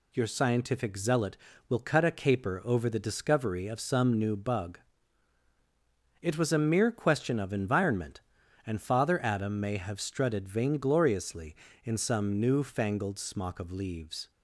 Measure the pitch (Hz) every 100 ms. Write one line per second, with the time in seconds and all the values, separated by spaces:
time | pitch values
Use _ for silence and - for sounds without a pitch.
0 | _ - 113 - 131 120 127 120 113 98
1 | 101 123 98 - - - _ 120 - 156
2 | 165 - 143 127 104 92 107 120 117 107
3 | 107 - - 151 123 90 98 117 - 127
4 | 127 110 110 104 101 117 87 - _ _
5 | _ _ _ _ _ _ _ _ _ _
6 | _ _ 170 160 156 160 151 170 233 226
7 | - 147 - 117 98 101 95 147 190 101
8 | 73 - _ _ _ _ - 107 - 127
9 | 143 180 120 101 101 104 101 104 90 101
10 | - - 131 104 95 104 131 151 131 156
11 | 151 98 - 85 78 - - - - 113
12 | - 113 101 101 120 139 131 - 107 104
13 | 101 101 - - 90 - 87 92 98 85
14 | 80 - - _